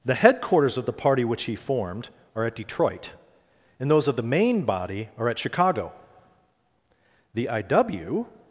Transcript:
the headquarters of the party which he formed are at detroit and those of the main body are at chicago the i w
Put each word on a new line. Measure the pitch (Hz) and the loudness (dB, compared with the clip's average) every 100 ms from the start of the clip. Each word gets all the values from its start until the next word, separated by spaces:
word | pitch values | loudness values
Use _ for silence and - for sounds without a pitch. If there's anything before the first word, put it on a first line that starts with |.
the | 127 | 0
headquarters | 127 226 254 - 175 139 127 | 6 6 6 2 4 4 0
of | |
the | 123 | -6
party | - 143 135 | -2 0 2
which | 117 139 | 0 -2
he | - | -4
formed | 107 - 131 92 98 - _ _ | -8 -4 -4 -4 -8 -14 _ _
are | 113 | -6
at | 113 | -6
detroit | - 107 - 156 - - - _ _ _ _ _ _ | -6 -10 0 0 0 -16 -18 _ _ _ _ _ _
and | 135 | 2
those | 156 143 | 4 4
of | |
the | 123 | -2
main | 113 151 233 233 | 0 0 2 2
body | 113 92 90 98 110 | 0 -2 -4 -8 -10
are | - 117 | -4 -4
at | 113 | -2
chicago | - - 180 143 - - - - _ _ _ _ _ _ _ _ _ _ _ | -4 0 0 0 -6 -12 -20 -20 _ _ _ _ _ _ _ _ _ _ _
the | 113 123 | -6 -4
i | 113 | -4
w | 98 170 233 92 80 220 240 - _ | 0 2 2 -4 -4 -6 -6 -16 _